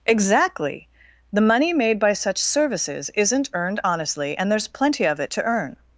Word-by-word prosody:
"Exactly. 225 - +1 0.4
The 210 0 +2
money 235 +10 +4
made 225 -8 +2
by 210 -1 +3
such 195 -1 -2
services 190 - -1
isn't 250 +7 +1
earned 180 +3 -3
honestly 150 -3 -2
and 190 +3 -1
there's 215 0 0
plenty 280 +1 0
of 150 -1 0
it 140 - -5
to - - -2
earn." 230 0 -2
210 Hz, 170 wpm, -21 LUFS, 185-235 Hz, 0.4 s, money